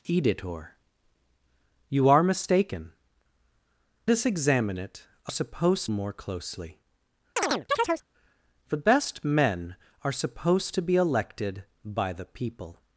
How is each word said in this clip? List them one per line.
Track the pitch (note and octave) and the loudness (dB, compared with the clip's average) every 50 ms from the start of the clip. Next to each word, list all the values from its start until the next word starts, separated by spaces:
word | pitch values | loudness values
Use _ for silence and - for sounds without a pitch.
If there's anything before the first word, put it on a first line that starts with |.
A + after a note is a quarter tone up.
| _ - | _ 0
EDITOR: | F3 F3+ C#3+ A#2 F#2+ - - F2+ E2+ D#2+ D#2 - _ _ _ _ _ _ _ _ _ _ _ _ _ _ _ _ _ _ _ _ _ _ _ | 0 2 2 2 0 0 -6 -10 -10 -10 -12 -16 _ _ _ _ _ _ _ _ _ _ _ _ _ _ _ _ _ _ _ _ _ _ _
You | _ C3+ C#3 C3 C3+ | _ 0 4 6 6
are | C#3 D3+ E3+ | 6 6 6
mistaken. | F#3 F#3 - - - F#3 F#3 G3+ - - E2+ D#2+ E2 _ _ _ _ _ _ _ _ _ _ _ _ _ _ _ _ _ _ _ _ _ _ _ - | 4 0 -2 0 2 2 2 2 0 -4 -10 -10 -14 _ _ _ _ _ _ _ _ _ _ _ _ _ _ _ _ _ _ _ _ _ _ _ 0
Us | A#3 A3+ - | 0 2 2
examine | C4 G3+ E3 C3+ C#3+ C3+ B2+ A2+ G2+ F#2 | -2 -2 0 2 2 4 4 2 0 -2
it | F#2 F#2 - - - - _ _ _ _ | -4 -6 -8 -12 -20 -20 _ _ _ _
a | |
supposed | - - - - - - - E3 F3 F#3+ F#3 - - | -12 -6 -6 -8 -8 -4 0 2 2 2 2 -2 -4
more | G#2 G2+ G2+ G2+ | -4 -2 -4 -6
closely. | G2 - - - F#2+ F2 - - - - E2+ E2 - _ _ _ _ _ _ _ _ _ _ _ _ - F4 D#4 B3+ G3 - - C#5+ A4+ A#4 - E4 - _ _ _ _ _ _ _ _ _ _ _ _ _ _ | -8 -10 -10 -8 -8 -8 -8 -10 -12 -12 -12 -14 -14 _ _ _ _ _ _ _ _ _ _ _ _ -2 0 0 -2 -2 -2 -4 -2 0 0 0 0 -2 _ _ _ _ _ _ _ _ _ _ _ _ _ _
The | D3+ D3 | -6 0
best | C#3+ G#3+ B3 C#4+ - - - - | 4 4 4 4 2 -2 -8 -4
men | - D3 D3 D3+ C#3+ A#2 F#2 F2 E2+ F2 F#2 _ _ _ _ _ | -2 0 2 4 4 2 0 -2 -6 -10 -12 _ _ _ _ _
are | - C#3 | -6 -6
supposed | C3 - - C#3+ - - - E3+ F3+ F#3+ - - - | -4 -4 -6 -6 -6 -2 2 2 2 2 0 -2 -6
to | G3 | -4
be | F3 E3+ F3+ | 0 2 2
elected | F3+ F3+ E3+ C3+ A2+ G2 - - - A2 G2+ F#2 G2 F#2+ _ _ _ _ | 2 4 2 2 0 -2 -4 -6 -6 -6 -4 -4 -8 -14 _ _ _ _
by | G#2+ G2+ A2 G2 F#2 | -8 -4 -4 -2 -4
the | F2+ F2+ F2+ | -4 -8 -12
people. | _ _ - B2+ A2+ - - F2+ E2 F2+ _ _ _ _ | _ _ -6 -6 -6 -6 -8 -14 -14 -14 _ _ _ _